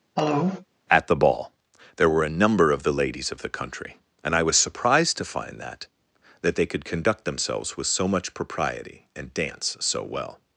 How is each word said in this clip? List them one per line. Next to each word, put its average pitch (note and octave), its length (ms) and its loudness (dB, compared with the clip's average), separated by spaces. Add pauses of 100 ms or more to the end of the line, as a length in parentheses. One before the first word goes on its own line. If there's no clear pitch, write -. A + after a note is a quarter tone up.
(880)
At D#2+ 160 6
the E2+ 100 2
ball, C#2 360 2 (440)
there F2 120 6
were D#2+ 160 4
a D2+ 60 -2
number F2+ 420 4
of C#2 100 0
the D2 120 2
ladies C2+ 360 -2
of - 120 -10
the - 80 -8
country, - 480 -10 (260)
and D#2 100 0
I E2 80 2
was D#2+ 140 2
surprised - 640 2
to - 60 -4
find - 360 -8
that - 260 -14 (540)
that F2 160 2
they F2 100 2
could D2+ 180 -6
conduct F2 400 -2
themselves A#1+ 520 -4
with C#2 120 -4
so F#2+ 200 0
much F#2+ 240 -2
propriety, - 840 -6
and C#2 180 -12
dance - 460 -4
so - 240 -2
well. G#1+ 340 -8 (200)